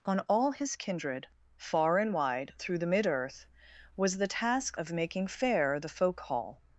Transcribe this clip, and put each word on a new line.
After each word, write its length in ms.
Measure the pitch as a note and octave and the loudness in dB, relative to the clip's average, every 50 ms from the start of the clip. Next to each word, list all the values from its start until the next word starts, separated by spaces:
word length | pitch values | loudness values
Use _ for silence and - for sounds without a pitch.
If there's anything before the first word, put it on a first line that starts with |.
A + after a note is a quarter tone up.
| _ | _
On 160 | G3 F#3+ F#3+ | 0 0 0
all 300 | - - G3+ A3 B3+ C#4+ | 2 2 4 4 4 2
his 240 | C4+ - C#4+ C4+ - | 0 -2 -4 -4 -4
kindred, 520 | - - G#3 F#3 E3 D#3 C#3+ B2+ C3 - - - _ - - - | -6 -4 -4 -4 -4 -4 -4 -6 -6 -10 -14 -20 _ -20 -20 -20
far 420 | - - - - D#3+ D#3 D#3+ E3+ F#3+ | -18 -6 0 2 4 4 4 4 4
and 120 | G#3+ A3 | 2 2
wide 420 | G3 D#3+ C#3+ C3+ B2 B2+ C#3 - - | 2 2 2 2 0 -2 -4 -8 -12
through 220 | - - - F3+ E3 | -12 -6 -4 -2 -2
the 80 | E3+ | 0
mid 180 | E3+ F3+ G#3 A3 | 2 2 2 4
earth, 400 | F#3 D3 C3 B2+ C3+ - - - - - - - - - - - - - | 2 2 0 -2 -4 -8 -14 -20 -20 -20 -20 -20 -20 -20 -20 -20 -16 -2
was 220 | - F#3+ F#3+ F#3 | 0 0 0 2
the 100 | F#3+ G3+ | 0 -2
task 520 | G3 - - A#3 A#3 B3 C4+ C4 - - | -2 -2 -2 0 0 0 0 -2 -4 -6
of 160 | - E3 D#3 | -6 -6 -4
making 360 | E3+ E3+ E3 E3 - F#3+ F#3+ | -2 -2 -2 -2 -2 -4 -4
fair 520 | F#3+ - - C4 B3+ A#3 F3 D3 C#3 C#3+ D3 | -4 -2 0 0 2 4 4 4 2 0 -2
the 100 | D#3+ D3+ | -4 -8
folk 300 | - - F#3 F#3 F3+ - | 0 2 2 2 2 -2
hall. 420 | - - C#3 A#2+ A2 F#2+ A#2 - _ _ - | -6 -4 -4 -4 -4 -6 -14 -18 _ _ -20